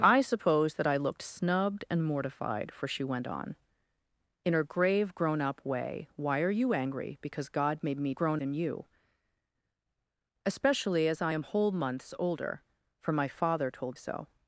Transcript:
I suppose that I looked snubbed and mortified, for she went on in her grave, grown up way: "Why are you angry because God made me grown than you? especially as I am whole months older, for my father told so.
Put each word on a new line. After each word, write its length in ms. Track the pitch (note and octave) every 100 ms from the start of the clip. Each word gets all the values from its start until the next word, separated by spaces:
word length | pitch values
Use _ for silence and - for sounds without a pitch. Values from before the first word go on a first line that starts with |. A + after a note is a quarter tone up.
I 200 | F#3+ B3+
suppose 540 | C4 A3+ - D#3 D#3
that 120 | - D3+
I 100 | C#3+
looked 240 | C#3+ -
snubbed 640 | - - F3 F#3 G3+ G3+ -
and 140 | E3+
mortified, 680 | D#3+ C#3+ C3+ - - G#2 -
for 160 | - C#3
she 160 | -
went 240 | C3+ B2 A#2+
on 280 | D2 - - _ _ _ _ _ _ _ _
in 100 | F3+
her 100 | E3
grave, 500 | D3+ F3 F#3 G3 G#3
grown 280 | - E3 D#3
up 220 | C#3 -
way: 440 | C#3 B2+ - - -
"Why 260 | - C#3+ C#3
are 80 | F3
you 240 | G#3 B3+
angry 440 | E3+ C3 C3+ - D3
because 280 | D3 - C#3
God 340 | D3 C#3+ D#3
made 160 | D#3 C#3
me 160 | C#3+
grown 280 | C3 E3 D#3
than 180 | C#3
you? 320 | C#3+ E3 - - _ _ _ _ _ _ _ _ _ _ _ _ _ _ _ -
especially 640 | - C4+ C4+ G#3 E3+ D#3+
as 140 | D#3+
I 120 | E3
am 120 | D#3
whole 280 | D3 G#3 G#3
months 420 | F#3 C3+ C3 - -
older, 440 | F3 D#3+ - - _ _ _ _
for 140 | -
my 140 | D#3 C#3
father 440 | - E3 D#3+ C3
told 260 | - B2+
so. 340 | B2+ - - - _